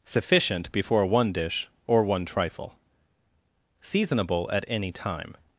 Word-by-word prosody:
Sufficient 100 - +2
before 100 +1 +2
one 115 +2 +3
dish 80 -3 -3 0.2
or 115 -2 +5
one 100 -3 -1
trifle. - - -5 1.1
Seasonable 115 - 0
at 100 -1 0
any 105 -6 -3
time. - - -8
100 Hz, 120 wpm, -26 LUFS, 90-115 Hz, 1.1 s, or